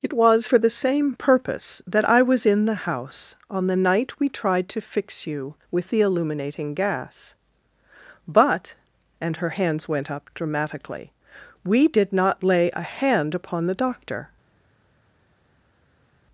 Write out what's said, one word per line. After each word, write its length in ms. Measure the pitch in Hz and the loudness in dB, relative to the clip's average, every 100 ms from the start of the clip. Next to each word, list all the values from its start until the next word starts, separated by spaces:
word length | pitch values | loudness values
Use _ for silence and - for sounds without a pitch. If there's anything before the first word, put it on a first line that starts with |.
It 120 | - | -2
was 340 | 240 226 226 | 4 6 4
for 120 | 226 240 | 4 4
the 120 | 226 | 4
same 460 | - 262 285 285 | 0 0 0 0
purpose 680 | 247 - 254 - 76 - - | 0 4 4 2 -8 -8 -12
that 240 | - 208 - | -2 0 4
I 140 | 240 | 4
was 240 | 254 254 220 | 6 4 4
in 200 | 202 214 | 4 2
the 200 | 202 - | -2 -4
house 500 | 131 135 - - - _ | -6 -6 -10 -10 -14 _
on 160 | 190 185 | -2 0
the 100 | 185 | 2
night 440 | 185 190 262 - | 2 2 0 -4
we 100 | 277 | -4
tried 380 | - 196 185 185 | -2 0 0 -2
to 200 | 220 - | -8 -4
fix 360 | - - - - | -6 -6 -8 -6
you 300 | 147 135 - _ | -6 -8 -12 _
with 180 | 175 170 | -6 -2
the 120 | 220 | 0
illuminating 760 | 208 175 160 151 143 147 147 | 2 2 -2 -4 -6 -6 -6
gas. 600 | 147 196 139 139 - - _ _ _ _ _ _ - - - - | -2 -2 -4 -8 -18 -20 _ _ _ _ _ _ -20 -20 -20 0
"But," 480 | 156 277 - - - _ _ _ _ | 2 4 0 -6 -20 _ _ _ _
and 160 | 165 160 | -6 -4
her 140 | 170 | -6
hands 360 | 190 180 156 - | -2 -2 -2 -4
went 240 | 151 139 | -4 -4
up 200 | 147 _ | -10 _
dramatically, 800 | - 160 147 151 143 - - - _ _ - - _ | -10 -6 -4 -4 -8 -12 -14 -14 _ _ -20 -20 _
"we 220 | 175 226 311 | 0 2 4
did 240 | 226 190 | 2 2
not 320 | 190 190 - | 2 0 0
lay 280 | 185 175 175 | 0 2 2
a 100 | - | -2
hand 520 | 170 - 269 214 151 | -10 -4 0 0 0
upon 320 | 170 - 170 170 | -6 -6 -4 -2
the 80 | |
doctor. 560 | 190 254 247 - 113 135 _ _ _ _ _ _ _ _ _ _ _ _ _ _ _ _ _ _ _ _ | -2 -4 -4 -10 -10 -12 _ _ _ _ _ _ _ _ _ _ _ _ _ _ _ _ _ _ _ _